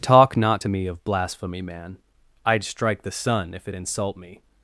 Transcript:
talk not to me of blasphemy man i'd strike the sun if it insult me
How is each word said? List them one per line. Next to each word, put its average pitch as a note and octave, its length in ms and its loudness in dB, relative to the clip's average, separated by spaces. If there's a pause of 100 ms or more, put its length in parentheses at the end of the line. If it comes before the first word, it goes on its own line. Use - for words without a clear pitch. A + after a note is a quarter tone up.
talk C3 340 8
not A2 260 2
to A2 80 -2
me F#2+ 220 0
of E2+ 160 -10
blasphemy F#2 580 -4
man F2 360 -12 (460)
i'd A2+ 200 2
strike - 380 -4
the F#2+ 100 -8
sun F#2+ 420 -2
if F2+ 140 -12
it F#2+ 80 -8
insult F#2+ 420 -6
me F2+ 240 -20 (240)